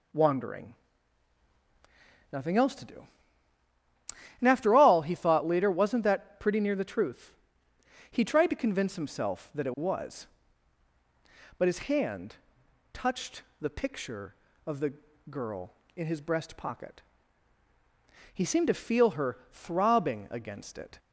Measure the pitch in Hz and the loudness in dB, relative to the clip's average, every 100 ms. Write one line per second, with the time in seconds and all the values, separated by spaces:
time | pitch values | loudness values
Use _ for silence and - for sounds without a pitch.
0 | _ 151 156 135 117 101 95 - _ _ | _ 2 4 4 -4 -10 -14 -20 _ _
1 | _ _ _ _ _ _ _ _ _ _ | _ _ _ _ _ _ _ _ _ _
2 | - _ _ 139 143 196 269 - - - | -20 _ _ -8 0 2 2 -2 -16 -18
3 | - _ _ _ _ _ _ _ _ _ | -20 _ _ _ _ _ _ _ _ _
4 | - - - - 240 254 214 240 285 170 | -20 -18 -20 2 4 4 6 8 10 8
5 | 147 175 170 160 160 175 202 170 208 247 | 2 -2 4 4 4 2 2 2 2 2
6 | 208 196 - - 214 208 208 196 190 - | 2 0 -2 -4 -2 0 0 -2 -4 -2
7 | 165 117 - _ _ _ _ _ _ - | -2 -4 -20 _ _ _ _ _ _ -20
8 | - - 233 302 349 302 233 190 196 - | -6 -2 2 4 2 0 -2 0 -2 -4
9 | 143 - 107 92 - 143 135 123 175 156 | -8 -4 -6 -6 -10 -6 -6 -4 -4 -4
10 | - - - _ _ _ _ _ _ _ | -8 -16 -20 _ _ _ _ _ _ _
11 | _ _ _ - - - 180 175 - 285 | _ _ _ -20 -20 -2 0 0 -2 -2
12 | 139 98 98 - _ _ _ _ _ - | -2 -6 -12 -18 _ _ _ _ _ -6
13 | 247 254 - - - _ 147 - 269 - | -6 -6 -12 -16 -20 _ -8 -6 -8 -8
14 | - 107 98 _ _ _ - 143 147 135 | -10 -10 -12 _ _ _ -10 -4 -4 -6
15 | _ _ - 139 113 98 92 _ _ - | _ _ -14 -8 -6 -8 -12 _ _ -10
16 | 160 160 147 165 - - - 117 - - | -6 -6 -2 -4 -4 -12 -12 -10 -16 -18
17 | _ _ _ _ _ _ _ _ _ _ | _ _ _ _ _ _ _ _ _ _
18 | _ - - - 180 330 311 - - 233 | _ -20 -18 -6 -2 0 0 -2 -2 2
19 | 233 147 131 - - - - 175 208 233 | 2 2 -6 -6 -20 -20 -6 0 2 2
20 | 151 107 98 123 107 101 - - - - | 0 -6 -8 -10 -10 -12 -14 -16 -16 -20
21 | _ | _